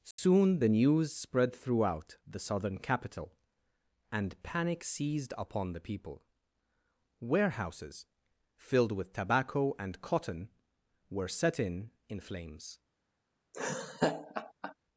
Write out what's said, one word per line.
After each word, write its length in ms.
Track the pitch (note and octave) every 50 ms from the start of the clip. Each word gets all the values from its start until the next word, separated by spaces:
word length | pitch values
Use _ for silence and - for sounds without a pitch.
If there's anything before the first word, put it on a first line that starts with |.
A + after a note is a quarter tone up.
| _
Soon 580 | - - - - F#3 F3+ G3 G3 F#3+ F#3 D#3
the 100 | A#2+ A2
news 440 | A2 A2 A#2+ C#3+ D3+ D#3+ D#3+ C#3+ -
spread 400 | - - _ - B2+ B2 B2 -
throughout 640 | - - B2+ A#2+ A2+ G#2+ F#2+ E2+ D#2+ - - - _ _
the 140 | - - G2
Southern 400 | - - G#2+ G2 F#2+ G2+ F#2+ -
capital, 540 | - - B2+ B2 - - - - D#2 - _ _ _ _ _ _ _ _ _ _ _ _ _ _ _ _ -
and 280 | G#2+ G2+ F#2 - _ -
panic 420 | - - E3+ E3+ F3 E3+ E3+
seized 500 | - - - - C#3+ D3 D3+ D3+ C3+ - - -
upon 340 | G2 _ - G#2+ F#2+ F#2
the 80 | E2+ E2+
people. 420 | - - G#2 F#2 - E2 C#2+ - _ _ _ _ _ _ _ _ _ _ _ _ _ _ _ _ _ _ _ _
Warehouses, 840 | A#2+ A#2 C#3+ G3 G#3 F#3+ A2 A2 G2 E2 - - E2 C#2+ - - - _ _ _ _ _ _ _ _ _ _
filled 360 | _ - - C3+ B2+ A#2+ G#2
with 220 | G#2+ F#2+ F2+ - -
tobacco 600 | - G2 F#2 A#2+ C3 B2+ - - C#3+ C#3 C#3 - -
and 220 | G2+ F#2+ F2 -
cotton, 500 | - - E3+ D#3+ - - F2+ D#2+ F#2+ - _ _ _ _ _ _ _ _ _ _ _ _
were 200 | - G2 F#2 F2
set 300 | - - - - - -
in 320 | A#2 F#2 F2 F2+ G2+ A2 _ _ _ _
in 120 | A2 F#2+
flames. 580 | - - G2 F2 E2+ D#2+ D#2 D2+ - - - _ _ _ _ _ _ _ _ _ _ _ _ _ _ _ - - - - - - - - - - - D#3 - - - - - - - - _ _ - - - _ _ _ _